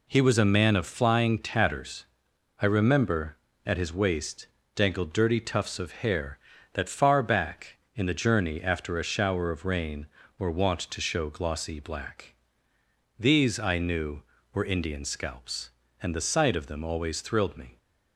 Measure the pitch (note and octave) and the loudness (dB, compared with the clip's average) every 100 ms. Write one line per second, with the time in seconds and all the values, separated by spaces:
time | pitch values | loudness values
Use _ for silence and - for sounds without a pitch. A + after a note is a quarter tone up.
0 | _ C3+ C3 A2+ G2+ G2+ A2 G2 - - | _ 4 6 6 6 6 6 4 0 0
1 | A#2 A#2 A#2 A2 - A#2 G2 C2+ - - | 2 4 2 0 -2 2 2 0 -10 -14
2 | - _ _ _ _ _ G#2 G#2+ A2 C#3+ | -16 _ _ _ _ _ 2 4 4 4
3 | A2+ E2 D#2 - _ _ - F#2 E2+ F2 | 2 -2 -4 -12 _ _ -4 -2 -2 0
4 | G2+ D#2 - - - _ _ - G2+ F2+ | 0 0 -4 -12 -20 _ _ 0 0 0
5 | E2+ G#2+ A2+ A#2 - G#2+ - - F2 - | -2 0 2 2 0 -2 -2 -6 -8 -4
6 | A#2 F2 C#2 C#2+ _ - _ - F2+ - | -2 -2 -4 -12 _ -20 _ -6 -6 2
7 | C#3+ C#3 A#2 G#2 D2+ - - - _ - | 4 4 2 0 0 -8 -20 -20 _ -4
8 | F#2 E2+ A#2 A2 E2+ D#2 F#2 F2+ - E2+ | -2 0 2 2 2 -2 -2 -2 -2 -4
9 | F2 - G2 F2+ F2 D#2 F2+ F#2 D#2+ D2 | -2 0 0 0 -2 -2 -2 -2 -2 -8
10 | D2+ _ - _ F#2 E2 G2 E2+ - - | -12 _ -20 _ -4 0 0 0 -6 -6
11 | E2 F2+ D2+ - E2+ D#2+ - D2+ D2 D2+ | -4 -2 -4 -4 -4 -4 -6 -10 -8 -8
12 | - - - _ _ _ _ _ _ _ | -8 -14 -20 _ _ _ _ _ _ _
13 | _ - A2+ D3+ C3 G2+ G#2 F2 F2 E2 | _ -2 2 4 4 0 -2 0 0 -2
14 | D2+ D2 - _ _ G2 G2+ F#2 D#2 C#2+ | -4 -8 -14 _ _ -4 0 -2 -2 -6
15 | D2 - C#2+ C2 - - - _ _ _ | -8 -8 -8 -10 -12 -12 -12 _ _ _
16 | F#2+ D#2+ - D#3+ D3 E2+ C#2+ D2 D#2+ E2 | -4 -4 -2 2 2 2 -4 -8 -4 -2
17 | E2 D#2 - A2 F#2 - B1 - _ _ | -2 -6 -2 0 0 -4 -18 -20 _ _
18 | _ | _